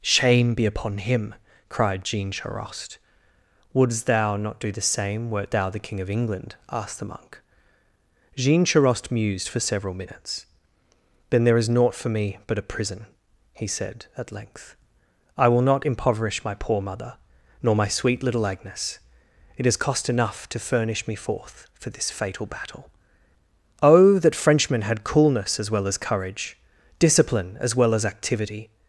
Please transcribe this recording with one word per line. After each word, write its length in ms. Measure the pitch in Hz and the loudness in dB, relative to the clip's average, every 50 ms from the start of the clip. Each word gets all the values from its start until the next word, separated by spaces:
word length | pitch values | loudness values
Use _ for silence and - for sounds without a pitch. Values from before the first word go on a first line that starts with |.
"Shame 540 | - - - - 131 123 123 123 120 120 117 | 0 0 0 2 4 4 6 6 4 2 2
be 100 | 110 113 | 0 0
upon 320 | 104 104 - - 104 101 | 0 -2 -2 -6 -6 -6
him," 380 | 98 92 113 127 117 104 - - - _ _ _ _ _ _ | -6 -2 -2 -2 -2 -2 -6 -12 -16 _ _ _ _ _ _
cried 340 | - - 117 101 95 92 - | -2 0 0 0 0 -4 -6
Jean 280 | - - 104 98 98 | -4 -4 -4 -4 -4
Charost. 680 | 95 - - - 107 104 107 - - - - - - - _ _ _ _ _ _ _ _ _ _ _ _ _ _ | -6 -8 -8 -8 -8 -8 -10 -10 -12 -14 -14 -16 -18 -20 _ _ _ _ _ _ _ _ _ _ _ _ _ _
"Wouldst 360 | - 131 131 120 117 113 - | 2 4 4 4 2 -2 0
thou 280 | - 120 110 107 107 104 | 0 2 2 2 0 0
not 240 | 101 104 107 - _ | -2 -4 -6 -6 _
do 120 | - 107 | -6 -6
the 100 | 98 - | -4 -2
same 480 | - - - - 101 98 104 110 117 117 | -2 -2 -2 -2 -2 -4 -4 -4 -4 -4
wert 220 | 110 101 101 - | -4 -4 -4 -2
thou 180 | - 107 95 95 | -2 0 0 -2
the 100 | 95 104 | -4 -8
King 220 | - - 107 98 | -10 -8 -8 -6
of 80 | 92 92 | -4 -2
England?" 460 | 101 113 120 110 101 92 - - - _ _ - | -2 -2 0 -2 -2 -6 -8 -14 -18 _ _ -8
asked 300 | - 117 101 - - - | -8 -8 -8 -8 -10 -10
the 60 | - | -10
monk. 340 | - - - _ _ - - _ _ _ _ _ _ _ _ _ _ _ _ _ _ _ _ _ _ _ | -12 -12 -16 _ _ -20 -20 _ _ _ _ _ _ _ _ _ _ _ _ _ _ _ _ _ _ _
Jean 300 | 135 127 135 156 175 180 | -2 2 2 4 4 4
Charost 460 | - - 156 139 131 117 - - - | 4 4 4 4 4 2 0 -4 -4
mused 360 | 127 113 107 104 98 92 - | -2 -2 0 -2 -2 -4 -8
for 120 | - - 120 | -6 -4 -4
several 340 | - - 110 98 101 95 90 | -2 -2 -4 -4 -4 -6 -8
minutes. 540 | 92 92 - - - _ - - - - _ _ _ _ _ _ _ _ _ _ _ _ _ _ _ _ _ | -8 -12 -12 -14 -18 _ -12 -12 -12 -12 _ _ _ _ _ _ _ _ _ _ _ _ _ _ _ _ _
"Then 140 | - 120 117 | 2 4 6
there 140 | 120 117 | 6 4
is 120 | 117 113 113 | 4 2 2
naught 240 | 120 123 120 117 - | 4 4 4 2 2
for 160 | - - 120 | -2 -6 -4
me 300 | 110 107 104 101 95 - _ | -2 -2 -2 -4 -6 -10 _
but 100 | - 110 | -4 -4
a 60 | 104 - | -4 -4
prison," 420 | - - - 107 - 98 90 113 - _ _ _ _ _ _ _ _ _ | -8 -6 -6 -6 -6 -6 -10 -14 -20 _ _ _ _ _ _ _ _ _
he 140 | - 113 | -10 -8
said, 400 | 101 - - 101 98 - 117 - _ _ | -8 -6 -6 -8 -8 -10 -16 -20 _ _
at 140 | - 117 - | -12 -12 -10
length. 440 | 104 104 107 - _ - - - - _ _ _ _ _ _ _ _ _ _ _ _ | -12 -14 -14 -16 _ -20 -20 -20 -20 _ _ _ _ _ _ _ _ _ _ _ _
"I 100 | - 131 | 2 4
will 140 | 120 120 123 | 4 6 6
not 260 | 127 135 135 135 - | 4 4 2 2 2
impoverish 600 | 151 120 - - 131 110 107 113 104 - - - | -2 -2 0 0 0 0 0 -2 -4 -4 -6 -6
my 100 | 110 101 | -8 -8
poor 260 | - - - 110 101 | -6 -2 -2 -2 -2
mother, 340 | 98 98 95 107 113 120 - _ _ _ _ _ _ _ _ _ | -2 -6 -8 -10 -12 -14 -14 _ _ _ _ _ _ _ _ _
nor 140 | - 117 107 | 0 2 4
my 140 | 107 104 101 | 4 2 0
sweet 340 | - - - 127 123 123 135 | -2 0 0 0 0 2 -2
little 240 | 127 117 120 110 | -2 0 0 -2
Agnes. 520 | 101 95 - - 98 - - - - - - _ _ _ _ _ _ _ _ - _ - | -2 -4 -6 -10 -16 -12 -10 -10 -10 -10 -12 _ _ _ _ _ _ _ _ -20 _ -8
It 80 | - 123 | 0 0
has 100 | 123 - | 0 2
cost 320 | - - 143 127 - - | 2 -2 -2 -2 -2 -2
enough 400 | - 123 120 120 104 - - - - | 0 2 2 0 0 -2 -10 -14 -10
to 100 | - 120 | -10 -10
furnish 480 | - - 135 117 113 110 110 - - | -4 0 0 0 0 0 -4 -4 -6
me 80 | - 107 | -6 -8
forth 520 | - - - 107 - - - - - - _ _ | -6 -4 -4 -4 -4 -6 -18 -20 -20 -20 _ _
for 160 | _ - 123 | _ -12 -12
this 200 | - - - - | -8 -6 -8 -8
fatal 360 | - - 110 98 92 - 113 | -4 -4 -6 -6 -4 -8 -8
battle. 440 | - - - - - - - - - _ _ _ _ _ _ _ _ _ _ _ _ _ _ _ _ _ _ | -10 -8 -12 -12 -12 -14 -18 -20 -20 _ _ _ _ _ _ _ _ _ _ _ _ _ _ _ _ _ _
Oh, 360 | - 147 160 180 190 196 202 185 | 6 8 10 10 10 8 6 6
that 160 | 165 160 - | 4 2 2
Frenchmen 480 | - - 151 151 147 - - 131 113 101 | 4 4 4 4 4 2 0 0 -2 0
had 200 | 104 113 107 - | -2 -4 -4 -4
coolness 560 | - - 151 151 151 131 110 98 - - - | 2 4 6 6 6 4 2 -2 -4 -4 -4
as 100 | 107 101 | -4 -2
well 160 | 110 104 98 | -2 -2 0
as 120 | 98 95 | -2 -4
courage, 600 | - - - 113 98 95 95 98 - - - - _ _ _ _ _ _ _ _ _ | -4 -4 -4 -2 -2 -2 -6 -8 -8 -10 -10 -10 _ _ _ _ _ _ _ _ _
discipline 580 | 165 160 - - 147 - - 107 90 92 101 - | 4 4 6 4 4 4 2 -2 -2 -4 -8 -4
as 160 | - 117 110 | -4 -2 2
well 180 | 127 120 113 113 | 4 4 4 4
as 120 | 107 110 | 2 0
activity! 640 | 101 - - - - 123 107 107 - 104 104 110 _ _ _ _ | -2 -6 -6 -4 -4 -2 -2 -2 -6 -8 -14 -14 _ _ _ _